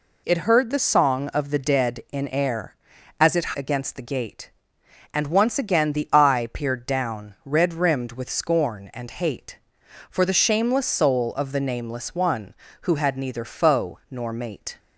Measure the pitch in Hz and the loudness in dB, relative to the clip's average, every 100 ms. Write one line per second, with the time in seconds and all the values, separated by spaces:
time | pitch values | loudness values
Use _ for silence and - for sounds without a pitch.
0 | _ _ - 170 202 226 233 277 - 190 | _ _ -2 0 4 4 4 -2 2 4
1 | 143 131 143 147 143 147 135 139 123 120 | 4 2 -2 -2 -2 -2 2 2 2 -2
2 | - 139 139 135 139 113 - _ _ - | -8 -6 -2 -2 0 -2 -6 _ _ -20
3 | - _ 160 175 - - 135 139 135 - | -20 _ 2 4 -2 -8 -2 -2 -2 -10
4 | 120 135 113 - - _ _ _ _ - | -6 -4 -4 -10 -20 _ _ _ _ -20
5 | - 151 147 180 220 - 220 175 151 147 | -8 -6 0 2 2 0 0 0 2 0
6 | - 151 143 127 117 - 143 127 120 131 | 2 6 6 4 -2 -4 -2 -2 -2 -2
7 | 123 107 104 - 135 151 175 165 175 139 | -2 -6 -10 -16 -2 2 2 2 2 2
8 | 120 120 127 - - 170 135 104 101 117 | -2 -6 -6 -6 0 2 2 -4 -12 -12
9 | 123 - 175 127 - - _ _ _ - | -12 -4 -4 -4 -12 -20 _ _ _ -20
10 | - - 180 185 - 214 233 262 262 - | -8 0 2 2 2 2 2 0 -2 2
11 | 147 127 120 - 139 139 139 123 117 117 | 2 2 0 -2 -2 -2 -2 -4 -6 -8
12 | - 170 180 120 101 - - - - 147 | -8 -2 0 0 -6 -18 -20 -8 -2 0
13 | 143 131 131 120 117 - 165 131 92 - | 0 -2 -6 -6 -8 2 4 4 0 -10
14 | _ 127 117 113 120 104 - - _ | _ -6 -6 -6 -8 -10 -14 -16 _